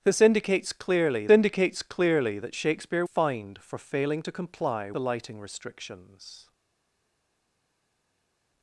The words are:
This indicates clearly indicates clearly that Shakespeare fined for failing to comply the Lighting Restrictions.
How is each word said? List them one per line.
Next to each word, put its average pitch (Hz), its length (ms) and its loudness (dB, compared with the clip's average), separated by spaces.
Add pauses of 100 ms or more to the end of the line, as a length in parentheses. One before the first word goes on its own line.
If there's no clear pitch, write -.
This 196 180 2
indicates 214 520 4
clearly 160 560 0
indicates 208 540 4
clearly 143 560 0
that 104 160 -10
Shakespeare 160 500 -2
fined 123 580 -2
for - 180 -12
failing 147 440 -4
to - 100 -10
comply 123 600 -6
the 104 80 -8
Lighting 120 400 -6
Restrictions. - 1080 -16 (2250)